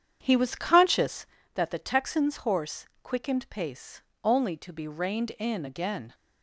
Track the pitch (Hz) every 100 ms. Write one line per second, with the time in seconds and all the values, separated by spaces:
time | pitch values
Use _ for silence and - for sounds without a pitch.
0 | _ _ - 254 247 - - 349 359 -
1 | 143 - - _ _ - 165 165 - 262
2 | - - 190 - 233 185 151 - - _
3 | - 247 262 262 - - 160 123 - -
4 | _ _ 214 262 233 160 - 165 151 151
5 | 185 214 233 - 233 214 139 - 185 190
6 | 117 - _ _